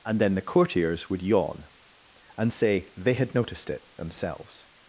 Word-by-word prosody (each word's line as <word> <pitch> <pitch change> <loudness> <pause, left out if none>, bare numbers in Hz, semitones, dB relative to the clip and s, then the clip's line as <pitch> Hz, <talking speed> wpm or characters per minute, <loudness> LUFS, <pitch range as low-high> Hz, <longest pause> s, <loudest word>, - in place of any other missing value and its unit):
And 110 -1 -1
then 95 -1 +3
the 95 - -1
courtiers 85 - +1
would 95 -1 -4
yawn 100 +5 0 0.7
and 115 +1 +3
say 95 -5 +4
they 95 +7 +1
had 125 -1 -2
noticed 120 -2 -1
it - - -10
themselves. 80 -1 -3
100 Hz, 160 wpm, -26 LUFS, 90-120 Hz, 0.7 s, say